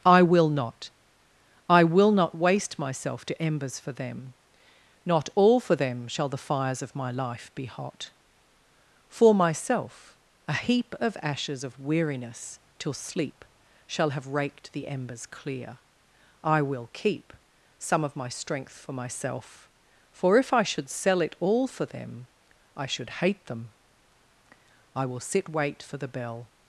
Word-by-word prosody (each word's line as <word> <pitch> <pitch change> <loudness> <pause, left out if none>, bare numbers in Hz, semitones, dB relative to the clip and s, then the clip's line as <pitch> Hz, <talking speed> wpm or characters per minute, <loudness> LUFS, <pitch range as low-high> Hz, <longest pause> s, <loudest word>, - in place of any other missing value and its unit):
I 180 0 +10
will 170 -2 +7
not! 140 -6 -4 0.8
I 175 0 +10
will 195 +6 +7
not 180 -6 +4
waste 180 +3 +2
myself 135 -3 -5
to - - -6
embers 150 -5 -3
for 145 - -9
them, 130 -1 -10 0.7
Not 165 -5 +1
all 215 +5 +8
for 185 -8 +2
them 125 -5 -3
shall 145 +5 -2
the 140 0 -8
fires 135 -3 -2
of 140 - -10
my 130 -2 -5
life 120 -3 -6
be - - -8
hot, - - -11 1.0
For 225 -2 +8
myself 175 +6 0 0.3
a - - -1
heap 245 0 0
of 230 -3 -1
ashes 145 -2 -4
of 130 0 -13
weariness, 140 -5 -3 0.2
till - - -5
sleep - - -6 0.4
Shall 155 - 0
have 140 -1 -7
raked 140 0 -4
the 145 -2 -8
embers 125 -4 -9
clear: 135 -4 -10 0.6
I 155 -1 +3
will 135 -4 -4
keep 210 -1 -3 0.4
Some 165 -4 +1
of 145 +1 -8
my 130 -3 -7
strength 135 +2 -6
for 145 - -13
myself, 125 -2 -8 0.4
for 185 +5 +5
if 265 0 +3
I 235 -3 +6
should 155 -7 -3
sell 190 +3 +2
It 160 - -1
all 225 +9 +2
for 165 - -6
them, 125 -4 -12 0.5
I - - -6
should - - -5
hate 185 +1 0
them 115 -2 -10 1.2
I 135 - -1
will 125 -1 -6
sit 190 +5 -2
wait 150 -2 -2
for 140 - -11
the 140 0 -7
bell. 120 -2 -9
145 Hz, 155 wpm, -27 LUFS, 130-175 Hz, 1.2 s, I